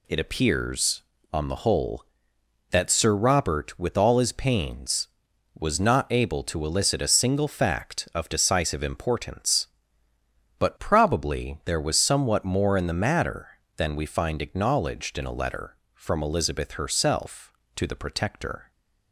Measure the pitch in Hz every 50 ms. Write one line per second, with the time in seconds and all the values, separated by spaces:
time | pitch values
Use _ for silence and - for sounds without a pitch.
0 | _ _ 85 78 82 - - - 131 113 78 64 60 62 64 - - - - -
1 | _ _ _ _ _ _ - 76 76 67 67 - - 117 104 78 64 55 55 58
2 | _ _ _ _ _ _ _ _ _ _ _ _ _ _ - 90 87 - - -
3 | - 113 104 98 104 127 139 143 - 92 78 73 71 - - - 87 82 - 101
4 | 98 117 123 123 127 113 - - - 135 127 101 76 64 58 65 65 - - -
5 | - _ _ _ _ _ _ _ _ _ _ - 78 78 73 90 95 113 123 135
6 | - - 117 123 120 87 78 71 67 - - 82 76 78 82 98 95 - - 73
7 | 73 71 - - - 123 139 143 151 139 - - 135 98 76 57 - _ - -
8 | - - - 82 80 - - - - - 95 90 85 - - 71 73 71 69 -
9 | - 123 120 110 - - - - - - - - - _ _ _ _ _ _ _
10 | _ _ _ _ _ _ _ _ _ _ _ _ - - - _ - - 202 220
11 | 233 185 127 85 71 76 73 62 62 67 71 - _ - 85 80 71 80 78 -
12 | - - 139 143 143 120 107 - - 95 92 98 101 101 98 95 90 85 82 87
13 | 101 127 165 170 113 71 - - - - - _ _ _ _ - 82 76 73 73
14 | 78 76 - 95 85 80 78 73 76 - - 92 101 120 143 135 87 69 58 53
15 | - - - 76 67 64 60 64 65 64 - - - - _ _ _ _ _ _
16 | - - 90 78 76 76 78 85 78 - 73 78 73 - - - 76 69 - -
17 | - 151 127 - - - - - - - _ _ _ _ _ - - 76 - -
18 | - - - - 107 101 - _ - - - - - _ _ _ _ _ _ _
19 | _ _